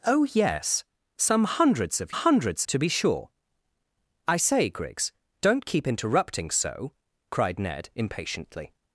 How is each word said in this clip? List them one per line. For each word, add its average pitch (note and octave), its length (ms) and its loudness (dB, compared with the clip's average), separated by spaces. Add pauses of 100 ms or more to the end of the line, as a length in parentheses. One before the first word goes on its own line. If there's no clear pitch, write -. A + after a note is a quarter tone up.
"Oh C#4+ 180 4
yes, G#3 600 0 (340)
some A3 280 2
hundreds F#3 560 2
of - 140 -8
hundreds." D3+ 560 2
"To C#3 100 0
be D3+ 100 2
sure!" A#2 420 0 (960)
"I E3+ 100 2
say, F#3 320 2
Griggs, - 420 -8 (300)
don't A3+ 240 2
keep D3+ 220 -2
interrupting A2 640 -2
so," - 420 -4 (380)
cried F#2 280 -2
Ned E2 380 -6
impatiently. E2 800 -8 (220)